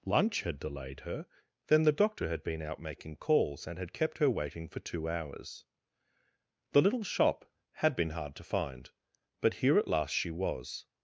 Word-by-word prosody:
Lunch 215 0 +3
had 80 -5 -4
delayed 70 -3 -7
her, - - -6 0.4
then 155 +1 +6
the 155 - +7
doctor 210 - +2
had 80 0 -3
been 80 -1 -4
out 80 0 -6
making 80 -1 -9
calls 80 - +2
and 85 +1 -6
had 90 -2 -6
kept 160 - -1
her 150 -3 +5
waiting 80 - -3
for - - -7
two 80 -2 -5
hours. 80 -4 -6 1.1
The 145 - +8
little 215 +6 +3
shop 190 - +1 0.2
had 155 -3 +2
been 80 -2 0
hard 75 -4 -6
to - - -11
find, 65 -2 -3 0.5
but - - +3
here - - +4
at - - +2
last - - +1
she 85 - +1
was. 80 -7 -4
85 Hz, 185 wpm, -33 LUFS, -, 1.1 s, The